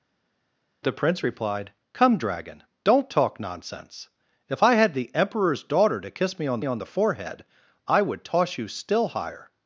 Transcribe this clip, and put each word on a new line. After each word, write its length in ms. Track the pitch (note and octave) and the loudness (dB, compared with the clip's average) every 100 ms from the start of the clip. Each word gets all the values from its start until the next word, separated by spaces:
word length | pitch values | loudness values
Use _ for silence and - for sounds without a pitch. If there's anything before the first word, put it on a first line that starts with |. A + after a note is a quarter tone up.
| _ _ _ _ _ _ _ _ | _ _ _ _ _ _ _ _
The 80 | C3+ | -4
prince 320 | - D3 F3+ | 0 0 0
replied: 480 | B2+ - G#2+ G2+ G2+ _ _ | -4 -4 -4 -4 -8 _ _
"Come, 260 | - B3+ G3+ | 2 4 4
dragon, 460 | A2 F2 D#2+ - _ _ | 0 -6 -10 -18 _ _
don't 260 | - C4 C4+ | 4 4 4
talk 300 | D3+ A#2+ - | 2 0 -2
nonsense; 680 | G2+ F2+ - - D#2+ - - _ _ _ _ | -10 -10 -12 -16 -16 -20 -20 _ _ _ _
if 140 | C3+ | 4
I 120 | A3+ | 4
had 200 | A3+ A3 | 6 2
the 160 | C3+ B2 | 0 -2
emperor's 500 | D3 G3+ A3+ F#3 C3 | -2 -2 0 0 -2
daughter 360 | - D3+ G#3 A2+ | -2 2 2 0
to 100 | F#2+ | -8
kiss 280 | - F#3 - | -4 -4 -2
me 80 | D3 | -4
on 140 | A#2+ | -2
on 140 | C#3 A#2+ | -4 -6
the 80 | A#2 | -6
forehead, 580 | - G#3+ A#2 E2+ - - _ _ _ - | -2 -2 -2 -10 -12 -18 _ _ _ 0
I 140 | E3+ | 2
would 220 | F#3+ F#2+ | 2 -4
toss 340 | - E3+ F3 - | -2 0 0 -4
you 100 | G#2+ | -8
still 420 | - - G#3+ G3+ | -10 -2 -2 0
higher." 420 | G#2 E2 E2 - _ | -4 -6 -10 -20 _